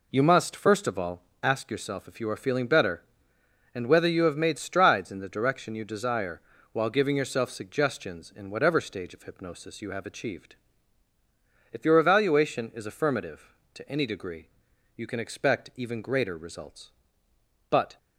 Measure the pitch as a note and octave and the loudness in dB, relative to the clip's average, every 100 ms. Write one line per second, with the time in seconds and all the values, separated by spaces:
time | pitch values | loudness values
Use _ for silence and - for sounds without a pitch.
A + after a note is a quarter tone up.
0 | _ B2+ D3 F3 - - G3 G3 - G2 | _ 2 6 6 4 0 4 4 0 -4
1 | F2 F2 _ _ C3 C3+ - G2+ - F#2 | -6 -6 _ _ -2 -2 -4 -10 -6 -8
2 | - - A2 G#2+ C3+ B2+ B2 D#3 A2 E2+ | -10 -8 -6 -4 -2 -2 2 2 2 -4
3 | _ _ _ _ _ _ _ B2 A#2+ E3 | _ _ _ _ _ _ _ -8 4 4
4 | E3+ E3 E3 D3 D#3+ D3 - F3+ F#3 A2 | 4 2 2 2 -2 -2 -2 4 6 6
5 | F2+ G2 F#2+ G#2 B2 C3 - A2 G#2 G#2+ | -2 -10 -8 -2 -2 -2 -10 -10 -8 -6
6 | B2 A#2 F#2+ D#2+ _ _ _ A2+ A2 C3+ | -4 -2 -4 -10 _ _ _ -4 0 2
7 | C#3 C#3+ C3 C3+ B2 - F#2+ - C#3+ - | 2 0 -2 -2 -2 -6 -6 -2 -2 -2
8 | G2+ E2+ - - G2 G#2+ D#3 D#3+ - G2 | -12 -12 -16 -16 -8 0 2 2 -2 -10
9 | F2+ - - - F2+ E2 - - G2+ G2 | -10 -14 -18 -14 -14 -12 -16 -12 -10 -8
10 | F#2 - B2 D#2+ _ - _ _ _ _ | -10 -10 -10 -10 _ -20 _ _ _ _
11 | _ _ _ _ _ _ _ A#2 D#3 D#3+ | _ _ _ _ _ _ _ -4 6 6
12 | D#3 G3+ G3+ D3 D3+ - A2+ A#2 G#2+ - | 8 4 6 4 2 -2 -8 -10 -12 -2
13 | D#3 A#2+ E2+ D2+ - _ _ - - C#3+ | 0 0 -4 -16 -20 _ _ -20 -8 -4
14 | B2 G2+ - E2 D2+ _ _ _ _ - | -4 -4 -8 -10 -16 _ _ _ _ -14
15 | A2+ A#2 A2 - C#3+ A#2+ - - A#2+ A#2 | -8 -6 -8 0 2 2 -4 -12 -8 -8
16 | G#2 C3 G#2 E2 E2 E2 D2 - - _ | -2 -2 -2 -6 -12 -12 -14 -18 -20 _
17 | _ _ _ _ _ _ _ C#3 - - | _ _ _ _ _ _ _ 2 2 -12
18 | _ | _